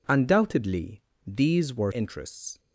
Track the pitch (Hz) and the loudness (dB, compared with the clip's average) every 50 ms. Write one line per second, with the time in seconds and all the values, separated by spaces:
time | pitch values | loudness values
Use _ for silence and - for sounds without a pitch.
0 | _ - 139 139 131 131 185 214 220 - - 135 101 98 90 90 80 85 101 - | _ 2 2 2 4 4 4 4 4 2 0 -2 0 0 -2 -2 -4 -6 -12 -18
1 | _ _ _ _ _ 98 98 107 139 156 170 175 165 139 127 117 104 98 95 120 | _ _ _ _ _ -8 0 2 2 4 4 2 0 0 -2 -2 -2 -2 0 -2
2 | 110 - - - 67 - - - - - - _ _ _ | -4 -4 -6 -12 -12 -12 -14 -12 -14 -14 -14 _ _ _